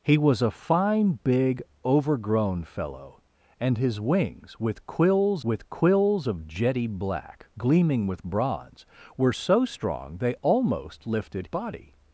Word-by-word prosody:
He 150 0 +6
was 145 -6 +3
a 120 - +4
fine, 195 - +2
big, 130 -1 +2 0.2
overgrown 110 - +1
fellow, 70 -3 -10 0.4
and 125 0 +1
his 120 -4 -1
wings, 165 - -1
with 110 -2 -4
quills 195 - +2
with 115 -2 -4
quills 195 -2 +3
of 85 -8 -3
jetty 120 +9 -1
black, 95 - -7
gleaming 140 - +3
with 95 0 -6
bronze, 100 +4 -4 0.3
were 130 -1 +3
so 195 - +3
strong 80 - -6
they 120 +5 -1
almost 235 - 0
lifted 100 -6 -4
body. 75 -1 -8
125 Hz, 135 wpm, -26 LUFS, 105-165 Hz, 0.4 s, He